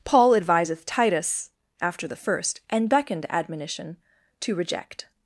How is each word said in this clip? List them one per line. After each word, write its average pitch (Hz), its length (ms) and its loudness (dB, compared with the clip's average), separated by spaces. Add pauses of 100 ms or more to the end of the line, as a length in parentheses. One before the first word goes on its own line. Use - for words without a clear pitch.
Paul 247 280 6
adviseth 170 540 2
Titus, - 640 0 (280)
after 175 280 -4
the 127 80 -10
first, - 540 -4
and 226 200 0
beckoned 214 400 0
admonition, 160 680 -6 (440)
to 220 140 -4
Reject. - 520 -8 (180)